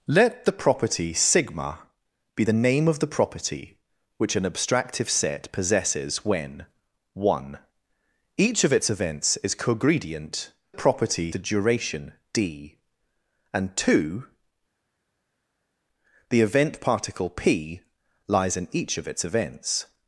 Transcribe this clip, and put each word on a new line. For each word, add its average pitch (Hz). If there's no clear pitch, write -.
Let 220
the 190
property 107
sigma 73
be 113
the 110
name 127
of 151
the 151
property -
which 110
an 95
abstractive -
set -
possesses 90
when 76
one, 71
each 220
of 156
its -
events 87
is -
cogredient 107
property -
the 95
duration 101
d 78
and 95
two, 104
the 120
event 131
particle 104
P 85
lies 95
in 90
each -
of 82
its -
events. 85